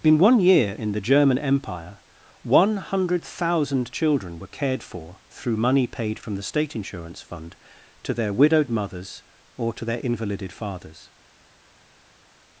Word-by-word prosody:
In 155 Hz, 0 st, +6 dB
one 220 Hz, +9 st, +7 dB
year 180 Hz, -, +5 dB
in 105 Hz, 0 st, -4 dB
the 105 Hz, -, -3 dB
German 135 Hz, +4 st, +4 dB
Empire 100 Hz, -, -3 dB, 0.4 s
one 205 Hz, +3 st, +4 dB
hundred 185 Hz, -3 st, -1 dB
thousand 145 Hz, -8 st, -1 dB
children 125 Hz, -, -1 dB
were -, -, -12 dB
cared 135 Hz, -3 st, -3 dB
for 85 Hz, +1 st, -13 dB
through 115 Hz, -3 st, -4 dB
money 125 Hz, +3 st, +3 dB
paid 110 Hz, -2 st, -5 dB
from 105 Hz, -, -7 dB
the 100 Hz, -, -7 dB
State 150 Hz, +8 st, -2 dB
Insurance 85 Hz, -5 st, -9 dB
fund 85 Hz, 0 st, -13 dB, 0.5 s
to -, -, -4 dB
their 110 Hz, -3 st, -2 dB
widowed 150 Hz, +5 st, +5 dB
mothers 100 Hz, -5 st, -5 dB, 0.4 s
or 115 Hz, 0 st, -2 dB
to 115 Hz, -, -9 dB
their 115 Hz, +1 st, -3 dB
invalided 105 Hz, -6 st, -4 dB
fathers. 90 Hz, -6 st, -10 dB
120 Hz, 150 wpm, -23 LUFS, 100-150 Hz, 0.5 s, one